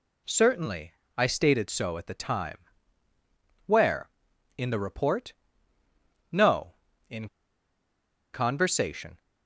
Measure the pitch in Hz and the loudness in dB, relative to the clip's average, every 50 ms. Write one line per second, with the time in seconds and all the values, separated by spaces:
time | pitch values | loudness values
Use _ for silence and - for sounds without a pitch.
0 | _ _ _ _ _ - - - 220 240 254 180 160 117 92 80 78 82 _ _ | _ _ _ _ _ -6 2 4 4 4 4 0 -6 -6 -6 -8 -10 -14 _ _
1 | _ _ _ - 123 127 - - - 151 139 120 104 - - - 110 90 85 82 | _ _ _ -2 -2 0 0 2 4 4 4 4 0 -4 -4 -4 -4 -4 -4 -6
2 | - - - - - - 123 101 85 76 - _ _ _ _ _ _ _ _ _ | -8 -10 -12 -10 -6 -6 -4 -4 -4 -8 -10 _ _ _ _ _ _ _ _ _
3 | _ _ _ _ _ _ _ _ _ _ _ _ _ - 202 226 185 110 78 69 | _ _ _ _ _ _ _ _ _ _ _ _ _ 4 4 6 6 4 2 -2
4 | - _ _ _ _ _ _ _ _ _ _ - 127 123 120 104 101 95 _ - | -6 _ _ _ _ _ _ _ _ _ _ -6 -4 -2 -2 -2 -4 -6 _ -2
5 | 143 143 175 247 _ - - _ _ _ _ _ _ _ _ _ _ _ _ _ | 0 0 0 0 _ -12 -20 _ _ _ _ _ _ _ _ _ _ _ _ _
6 | _ _ _ _ _ _ - 185 214 180 107 73 76 90 _ _ _ _ _ _ | _ _ _ _ _ _ 2 4 4 4 4 2 -4 -12 _ _ _ _ _ _
7 | _ _ 117 110 110 104 _ _ _ _ _ _ _ _ _ _ _ _ _ _ | _ _ -12 -12 -12 -12 _ _ _ _ _ _ _ _ _ _ _ _ _ _
8 | _ _ _ _ _ _ - - 123 120 135 143 185 175 - - 110 82 71 - | _ _ _ _ _ _ -4 -2 -2 -2 2 0 0 0 2 0 -2 -2 -4 -10
9 | - 85 87 _ _ _ _ _ _ | -14 -16 -18 _ _ _ _ _ _